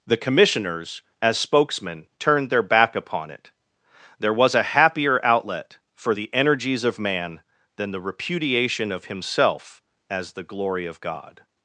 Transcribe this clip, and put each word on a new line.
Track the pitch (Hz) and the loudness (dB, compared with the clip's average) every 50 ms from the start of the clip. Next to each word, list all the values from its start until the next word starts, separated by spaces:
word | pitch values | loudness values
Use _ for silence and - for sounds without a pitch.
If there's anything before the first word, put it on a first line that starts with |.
| _ | _
The | - 117 | 0 -2
commissioners, | 110 - 135 131 156 202 - - 123 101 90 85 82 82 - - - _ _ _ _ | 0 0 0 4 4 4 4 4 -2 -4 -4 -6 -8 -10 -12 -16 -18 _ _ _ _
as | 113 113 110 | 0 0 0
spokesmen, | - - - - 147 151 147 - - 101 90 85 80 78 _ _ _ | 0 -2 2 4 2 4 2 -4 -10 -8 -10 -10 -12 -16 _ _ _
turned | - 151 147 143 139 123 | 0 0 2 2 0 0
their | 131 120 | 0 0
back | 104 90 113 113 113 110 - | 2 4 4 4 4 4 2
upon | 101 - - - 85 78 76 | -8 -6 -4 -8 -8 -8 -10
it. | 78 - _ - _ _ _ _ _ _ _ _ _ - - - _ _ | -16 -18 _ -20 _ _ _ _ _ _ _ _ _ -20 -20 -20 _ _
There | 104 107 110 | -2 0 4
was | 113 127 127 - | 4 4 4 4
a | 120 104 | 2 0
happier | - - 143 156 165 160 156 143 143 131 123 - | 2 4 6 6 6 4 2 0 0 0 2 4
outlet | 123 117 117 - 104 92 80 - _ - _ _ _ _ | 4 2 2 2 -4 -8 -8 -8 _ -20 _ _ _ _
for | _ - 120 | _ -2 -2
the | 107 101 107 - - | -2 -2 -4 -4 -2
energies | 127 139 151 147 131 120 131 131 117 117 | 0 2 2 2 0 -2 -4 -4 0 0
of | 120 110 - | -2 -2 -2
man | 104 101 95 90 87 87 82 82 _ _ _ _ _ _ _ | -4 -4 -2 -4 -4 -8 -10 -14 _ _ _ _ _ _ _
than | - 104 101 | -8 -6 -6
the | 98 92 | -6 -6
repudiation | 90 98 92 - - - 175 170 156 139 123 120 123 120 - - 110 104 | -8 -8 -8 -8 -8 -6 -4 -4 -2 0 0 0 0 -2 -2 -4 -4 -4
of | 95 90 - | -6 -8 -8
himself | - 104 95 87 - - - 139 107 80 - - - - _ _ _ _ _ _ _ | -10 -10 -10 -8 -6 0 2 2 2 0 -2 -12 -20 -20 _ _ _ _ _ _ _
as | 98 92 90 - | -6 -6 -6 -8
the | _ 98 90 | _ -14 -14
glory | - 104 98 98 95 92 92 87 | -10 -8 -4 -4 -4 -4 -4 -6
of | 85 82 _ | -8 -10 _
God. | - 87 80 73 - - _ - _ _ _ _ | -10 -8 -8 -8 -12 -18 _ -20 _ _ _ _